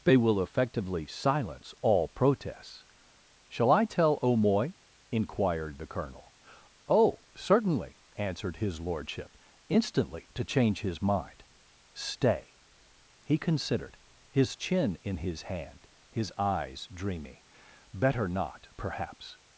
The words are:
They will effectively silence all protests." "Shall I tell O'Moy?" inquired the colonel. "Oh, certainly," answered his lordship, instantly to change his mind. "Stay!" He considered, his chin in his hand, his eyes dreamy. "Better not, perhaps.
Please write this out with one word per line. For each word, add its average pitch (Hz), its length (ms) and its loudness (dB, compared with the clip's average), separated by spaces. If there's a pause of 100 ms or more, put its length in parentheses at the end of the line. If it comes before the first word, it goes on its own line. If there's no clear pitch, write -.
They 135 140 6
will 113 240 4
effectively 92 640 -2
silence 135 760 -4
all 95 240 4
protests." - 800 -2 (600)
"Shall 120 220 2
I 190 160 6
tell 156 380 2
O'Moy?" 113 500 4 (380)
inquired 85 640 -2
the 76 80 -8
colonel. 71 480 -10 (560)
"Oh, 208 320 4 (140)
certainly," 175 640 2 (200)
answered 95 400 -4
his 87 240 -4
lordship, 82 560 -6 (320)
instantly - 640 0
to 123 100 -4
change 110 380 2
his 87 220 -4
mind. 98 400 -2 (500)
"Stay!" - 640 -2 (680)
He 156 120 0
considered, 131 580 -2 (360)
his 135 240 2
chin 147 480 0
in 98 140 -4
his 82 260 -6
hand, - 420 -10 (240)
his 110 260 -4
eyes 82 560 -2
dreamy. 85 540 -8 (480)
"Better 120 340 0
not, 90 500 -4
perhaps. - 640 -10 (180)